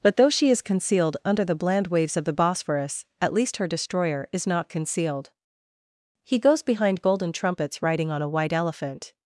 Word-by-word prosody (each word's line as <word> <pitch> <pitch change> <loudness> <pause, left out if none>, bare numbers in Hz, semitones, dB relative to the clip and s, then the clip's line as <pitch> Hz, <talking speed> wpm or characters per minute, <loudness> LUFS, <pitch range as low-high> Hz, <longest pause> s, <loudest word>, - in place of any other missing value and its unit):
But 205 0 +4
though 255 +3 +8
she 290 -1 +4
is 245 -3 +4
concealed 180 -5 +1
under 200 +1 +1
the 175 -2 0
bland 185 +4 0
waves 165 -1 0
of 165 - -1
the 165 - -1
Bosphorus, 150 -4 -1 0.2
at - - +1
least 235 +4 0
her 195 -4 -2
destroyer 165 -3 -2
is 185 -2 -3
not 175 -2 -1
concealed. 155 -3 -3 0.9
He 255 -2 0
goes 295 +6 +5
behind 210 - +1
golden 190 -3 +1
trumpets 165 -5 -3
riding 160 -1 0
on 150 -1 -3
a 145 - -3
white 155 +1 -1
elephant. 160 -5 -4
175 Hz, 190 wpm, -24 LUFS, 155-195 Hz, 0.9 s, though